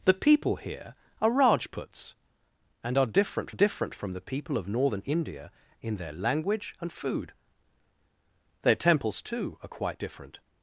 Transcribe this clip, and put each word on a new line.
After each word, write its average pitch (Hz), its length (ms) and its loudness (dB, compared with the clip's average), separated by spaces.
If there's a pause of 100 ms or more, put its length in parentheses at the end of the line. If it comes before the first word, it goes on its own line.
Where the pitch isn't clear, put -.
The 185 80 6
people 233 420 4
here 87 400 -12 (260)
are 220 80 4
Rajputs - 840 0 (680)
and 123 140 0
are 135 80 4
different 117 460 0
different 104 460 0
from 95 180 -4
the 92 80 -4
people 139 380 -4
of 95 100 -4
Northern 113 380 0
India 104 440 -2 (300)
in 113 160 -2
their 82 160 -6
language, 151 680 -2
and 170 100 -6
food. 196 420 -4 (1300)
Their 120 120 6
temples, 143 480 2
too, 190 400 -4
are - 60 -12
quite 90 320 -4
different. 69 400 -10 (240)